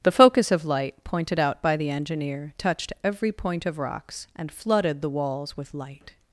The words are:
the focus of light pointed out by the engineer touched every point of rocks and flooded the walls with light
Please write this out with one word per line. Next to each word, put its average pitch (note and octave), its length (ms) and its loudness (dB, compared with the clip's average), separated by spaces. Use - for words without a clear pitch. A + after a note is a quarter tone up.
the F3+ 80 4
focus B3+ 380 8
of E3 160 2
light C#3 380 -2
pointed E3+ 340 -2
out D3 240 0
by D#3 160 2
the D3+ 140 -2
engineer C#3+ 640 -6
touched - 360 -2
every G#3 300 -2
point F3 320 -4
of D#3 120 -2
rocks - 560 -8
and D#3 160 -8
flooded F#3 520 0
the D3+ 80 -2
walls C#3+ 480 -4
with C#3+ 160 -10
light C#3 400 -12